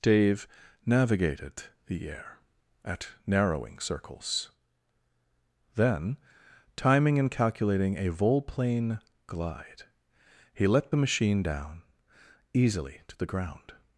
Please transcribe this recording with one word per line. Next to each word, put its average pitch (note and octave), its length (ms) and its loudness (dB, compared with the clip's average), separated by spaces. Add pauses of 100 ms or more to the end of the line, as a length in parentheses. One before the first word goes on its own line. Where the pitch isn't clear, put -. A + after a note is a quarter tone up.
Dave G#2 460 4 (380)
navigated G#2+ 760 0 (220)
the E2+ 240 -8
air - 300 -16 (440)
at - 260 -10 (180)
narrowing F2+ 520 0
circles. - 720 -8 (1200)
Then, G#2+ 420 0 (580)
timing C#3+ 440 4
and C3+ 100 2
calculating G2+ 680 0
a F#2 140 -2
volplane A#2 880 0 (280)
glide, E2 560 -8 (680)
he G2 140 0
let A#2+ 240 2
the D3+ 80 0
machine G#2 460 2
down D2+ 400 -6 (680)
easily G2+ 560 0
to - 80 -20
the F2 100 -4
ground. F2+ 460 -8 (240)